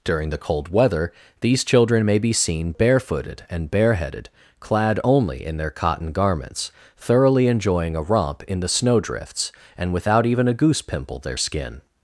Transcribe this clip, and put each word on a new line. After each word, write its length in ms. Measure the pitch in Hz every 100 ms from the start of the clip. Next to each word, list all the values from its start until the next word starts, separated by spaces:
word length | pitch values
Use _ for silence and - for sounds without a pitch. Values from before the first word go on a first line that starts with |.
During 260 | - 80 78
the 80 | 73
cold 340 | - 76 76
weather 400 | 95 127 82 85 _ - _
these 220 | 120 123
children 420 | - 127 117 117
may 120 | 107 104
be 160 | 117
seen 380 | 110 - 80 82
barefooted 720 | 80 113 131 - 76 - - -
and 200 | 85 78
bareheaded, 600 | 98 113 104 71 - - _ _ _
clad 400 | - 107 107 104
only 420 | 123 139 98 65 -
in 120 | 78
their 140 | 78
cotton 400 | - 82 - 80
garments, 600 | 78 98 80 65 - - _ - _
thoroughly 500 | - 120 135 135 123
enjoying 480 | 117 98 87 82 80
a 60 |
romp 420 | 78 110 76 71
in 160 | - 92
the 80 | 90
snowdrifts, 840 | - 123 117 - 58 - - - - - -
and 180 | 90
without 320 | 87 104 110 117
even 220 | 120 123
a 60 |
goose 280 | 120 156 143
pimple 380 | - 78 65 62
their 180 | -
skin. 460 | 64 - 78 65 64 _ _